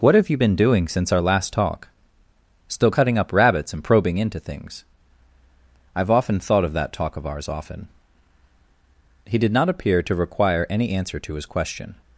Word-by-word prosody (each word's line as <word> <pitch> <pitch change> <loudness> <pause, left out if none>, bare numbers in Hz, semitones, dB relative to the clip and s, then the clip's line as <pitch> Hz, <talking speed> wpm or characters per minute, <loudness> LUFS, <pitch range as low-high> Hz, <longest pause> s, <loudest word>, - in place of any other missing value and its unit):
"What - - +7
have 210 -6 +5
you 150 - +1
been 115 -7 +3
doing 105 -5 +3
since 90 +3 -3
our 90 -2 +3
last 95 +1 0
talk? - - -3 0.8
Still - - +2
cutting 125 -5 +3
up 95 - -2
rabbits - - +4
and 75 - -9
probing 95 -6 +3
into 110 +1 -3
things? - - -13 1.1
I've 95 +3 -2
often 115 -4 +3
thought 100 +1 +2
of 80 -3 -3
that 75 -3 -3
talk - - -6
of - - -9
ours 70 0 -8
often." - - -10 1.4
He 115 - -1
did 115 -2 +2
not 130 +8 +3
appear 100 - +1
to 100 - -3
require 85 0 0
any 115 +2 -1
answer 95 -5 -4
to 75 - -11
his 75 - -9
question. - - -7
95 Hz, 180 wpm, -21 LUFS, 90-115 Hz, 1.4 s, What